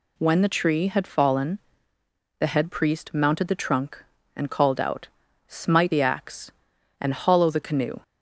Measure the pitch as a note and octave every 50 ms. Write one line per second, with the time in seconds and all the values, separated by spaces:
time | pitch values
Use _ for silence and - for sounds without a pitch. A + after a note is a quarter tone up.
0 | _ _ _ _ D#3+ D#3+ D#3+ F3+ G3 G3+ - - - E3 D#3 D#3 F3+ G3 - G#3
1 | F#3+ - - - C#3+ C#3 C3 C3+ C3+ D3+ F#3+ - _ _ _ _ _ _ _ _
2 | _ _ _ _ _ _ _ _ D#3 D3 - D3+ D#3+ E3+ - - D#3+ D#3 D#3 -
3 | - - - D3+ D3 D3 D#3 - F3+ F3 F#3+ - - - C#3+ C3 C#3 C#3+ - -
4 | - _ _ _ _ _ _ - C#3+ C#3 - - D3 C#3 C3 - - C#2 C#2+ -
5 | - - _ _ _ _ _ _ _ _ - - - - E3 E3 F3+ F3 D#3+ D3
6 | C3+ B2+ C#3 - _ - - - - - _ _ _ _ _ _ _ _ _ _
7 | - C3+ C3+ - - - F3+ F3+ E3+ D#3+ D#3 D#3 - - D#3 C#3 B2 A#2+ - -
8 | - _ _ _